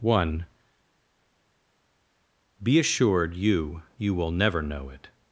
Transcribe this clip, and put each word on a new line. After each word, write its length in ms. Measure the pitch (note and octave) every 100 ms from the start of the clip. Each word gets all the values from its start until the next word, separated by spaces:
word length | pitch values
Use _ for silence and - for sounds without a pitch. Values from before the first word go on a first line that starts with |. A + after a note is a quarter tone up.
One, 440 | A2 G#2+ D#2+ D#2+ E2+ _ _ _ _ _ _ _ _ _ _ _ _ _ _ _ _ _ _ _ _ _
be 160 | G2+ D3+
assured 560 | D3 - A#2+ F#2 E2 F2
you 480 | G#2 F#2 D2+ D#2+ - _
you 200 | G2+ F2+
will 160 | E2
never 280 | F2 G#2 F2
know 300 | D2+ D2 C2+
it. 200 | C2+ - _ _